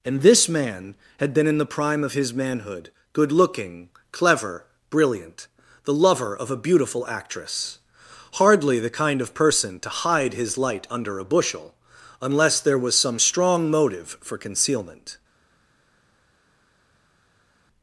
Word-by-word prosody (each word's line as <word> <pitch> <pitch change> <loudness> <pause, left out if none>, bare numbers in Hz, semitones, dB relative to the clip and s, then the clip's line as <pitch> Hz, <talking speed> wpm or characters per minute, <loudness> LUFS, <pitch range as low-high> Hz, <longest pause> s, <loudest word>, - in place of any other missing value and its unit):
And 135 +2 -4
this 230 0 +8
man 110 - -5 0.2
had 140 0 -3
been 155 0 +2
in 150 -1 +1
the 150 - 0
prime 150 0 -2
of 135 -3 -5
his 135 -3 -2
manhood, 125 -6 -7 0.2
good 150 -1 +1
looking, 95 - 0 0.2
clever, - - 0 0.2
brilliant, 120 - -1 0.4
the 140 - -1
lover 160 - +2
of - - -10
a 135 - -4
beautiful 175 +8 0
actress. - - -7 0.6
Hardly 190 - +4
the 115 +1 -4
kind 145 0 -1
of 120 - -9
person 150 - +2
to - - -9
hide 145 -7 -1
his 120 0 -5
light 130 -7 -4
under 110 -5 -7
a 95 - -11
bushel, - - -2 0.5
unless 155 +4 +3
there 145 -3 +1
was 125 -1 +1
some 125 -4 +2
strong 175 +3 +3
motive 95 - -1
for - - -11
concealment. - - -3
140 Hz, 140 wpm, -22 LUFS, 120-155 Hz, 0.6 s, this